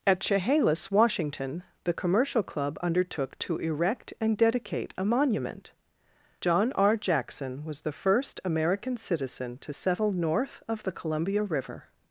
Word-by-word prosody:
At 190 -2 +6
Chehalis, 195 - +2
Washington, 170 - +2 0.2
the 175 - +1
Commercial 220 +9 +2
Club 145 -5 -4
undertook 175 -5 -1
to 165 - -1
erect 165 - -1
and 220 -2 +1
dedicate 230 +1 +1
a 190 - -1
monument. 240 +2 0 0.7
John 180 +8 +3
R. 205 0 +4
Jackson 145 - -2
was 150 -2 -6
the 155 - -3
first 195 - +1
American 185 +9 0
citizen 130 - -3
to 145 +1 -8
settle 185 +8 +1
north 175 - -1
of 225 -1 -3
the 190 - -2
Columbia 165 +5 -1
River. 160 -10 -4
180 Hz, 140 wpm, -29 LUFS, 155-215 Hz, 0.7 s, At